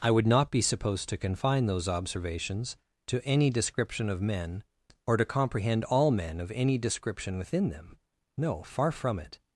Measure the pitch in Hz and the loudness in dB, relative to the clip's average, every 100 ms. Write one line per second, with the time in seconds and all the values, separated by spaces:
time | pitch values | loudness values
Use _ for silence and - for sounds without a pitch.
0 | 120 113 110 123 143 127 107 117 107 98 | 6 4 6 4 4 2 0 0 -2 -2
1 | - 101 98 95 135 135 113 92 87 87 | -4 -4 -2 -2 0 2 2 2 0 -2
2 | 92 92 87 82 - 98 123 - _ _ | -4 -4 -4 -4 -4 -4 -6 -10 _ _
3 | - 127 143 143 143 117 - - 113 - | -4 -4 2 4 4 2 -2 -2 -2 -2
4 | 107 92 104 98 85 92 - _ _ - | -2 -2 -2 -2 -4 -8 -12 _ _ -10
5 | - 113 113 135 131 107 107 113 - 131 | 0 2 2 0 0 0 0 0 2 2
6 | 151 107 82 80 87 110 131 131 117 - | 4 2 -2 -6 -6 0 0 2 -2 -2
7 | 117 104 - 92 92 170 202 76 - - | -6 -6 -6 -6 -2 0 -2 -4 -14 -20
8 | _ _ _ - 156 85 - - 131 - | _ _ _ -4 -2 -4 -6 0 0 0
9 | 131 98 76 - _ | -4 -4 -8 -18 _